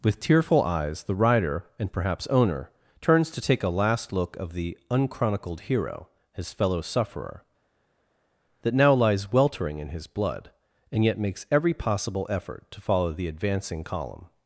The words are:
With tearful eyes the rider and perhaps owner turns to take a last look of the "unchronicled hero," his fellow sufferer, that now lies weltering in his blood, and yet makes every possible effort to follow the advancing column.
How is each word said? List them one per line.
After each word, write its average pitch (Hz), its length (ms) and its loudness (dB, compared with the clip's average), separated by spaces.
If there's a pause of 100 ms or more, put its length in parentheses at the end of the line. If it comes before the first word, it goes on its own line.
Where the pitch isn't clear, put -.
With 107 160 2
tearful 156 440 4
eyes 78 400 -2
the 101 100 -4
rider 95 640 2
and 104 160 -4
perhaps 90 340 -2
owner 95 440 2 (300)
turns 160 300 4
to - 100 -8
take - 220 0
a 95 60 0
last 101 440 0
look 90 240 -2
of 85 160 -8
the 87 240 -6 (120)
"unchronicled 110 760 0
hero," 92 440 -4 (240)
his - 220 -8
fellow 92 260 0
sufferer, - 640 -6 (1160)
that 117 140 -2
now 143 180 6
lies 104 400 2
weltering 104 460 2
in 76 100 -8
his 80 180 -10
blood, 82 440 -4 (420)
and 110 100 2
yet 110 160 2
makes 101 320 -4
every 156 220 2
possible 98 560 -2
effort - 440 -8
to 104 100 -16
follow 92 300 2
the 85 160 -4
advancing 87 560 -4
column. 62 440 -8 (180)